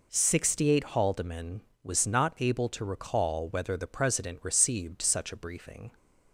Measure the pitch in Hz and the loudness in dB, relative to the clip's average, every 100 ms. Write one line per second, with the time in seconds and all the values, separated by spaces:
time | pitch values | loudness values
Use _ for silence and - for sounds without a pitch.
0 | _ - - 165 - - 147 147 - 123 | _ 0 2 2 2 2 4 4 2 2
1 | 101 95 85 82 85 101 - _ - 87 | 2 0 -6 -6 -8 -10 -14 _ -2 0
2 | 104 117 160 - 127 123 120 - 101 92 | 2 2 2 0 0 0 -2 -2 -6 -6
3 | - 117 85 80 82 90 92 90 90 - | -2 2 2 0 -2 -2 -2 -4 -4 0
4 | 135 - 87 85 92 - - 113 85 95 | 0 0 -4 -8 -2 2 4 2 -4 -4
5 | - - - 92 85 87 - - 110 - | 0 0 -2 -10 -10 -10 -14 -14 -14 -16
6 | _ _ _ | _ _ _